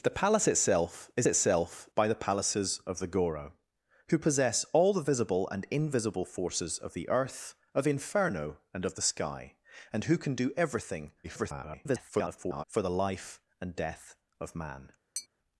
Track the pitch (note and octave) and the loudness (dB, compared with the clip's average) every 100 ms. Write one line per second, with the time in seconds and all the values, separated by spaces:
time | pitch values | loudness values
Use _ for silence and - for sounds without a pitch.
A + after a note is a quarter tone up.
0 | D#3 - G3 G#3+ - - - F2+ E2+ - | 0 2 2 4 4 4 4 4 2 -4
1 | - - A#2 G#2+ A2 F2 E2+ - - - | -6 2 2 4 4 4 2 -4 -4 2
2 | G#2+ A2 - G2 F#2+ G#2+ F#2+ - - F2+ | 2 2 0 0 0 0 -2 -4 -6 -6
3 | F2+ F#2+ F2 D#2 C#2+ _ _ _ _ _ | -2 2 2 0 -10 _ _ _ _ _
4 | - D#3+ D#3+ C#3 B2 - - D3+ F#3+ F#3+ | -2 2 2 4 2 0 2 4 6 4
5 | D3 B2+ A2 F#2 F#2+ G2 - C#3+ D#3 C3 | 0 0 2 0 0 -4 -4 -2 0 0
6 | G#2+ F#2 F2+ - F2 - E2+ - - F2+ | 0 -2 -6 -4 -4 -2 -4 -6 -8 -8
7 | - A#2+ C3+ - - - _ C#3 C#3+ C#3 | 0 0 0 -6 -14 -18 _ 0 2 0
8 | - G#3 F#3 F2+ D2 D2+ _ F#2 F#2 - | 0 0 2 0 -6 -8 _ -4 -4 -2
9 | - - D#2+ C2+ - _ _ - - A2 | -2 -2 -4 -4 -12 _ _ -20 -6 -4
10 | G#2 E3 D3 B2+ B2+ - E3+ A#2 - F2 | 0 0 0 -2 -2 0 -2 -2 -6 -10
11 | D2 _ E2+ - - C#2 D2+ - - B2+ | -10 _ -14 -6 -6 -6 -10 -12 -4 -4
12 | - G#2+ E2+ - F#2 C#2 - A2+ F#2 F2+ | -2 -2 -2 -6 -6 -6 -4 -2 0 0
13 | G2 F#2+ - - _ _ F#2 E2+ D#2+ D#2 | 0 -2 -10 -18 _ _ -10 -4 -6 -6
14 | - - _ _ D#2 E2+ D#2 C2+ C2 _ | -18 -20 _ _ -10 -8 -10 -12 -16 _
15 | _ - - _ _ | _ -16 -16 _ _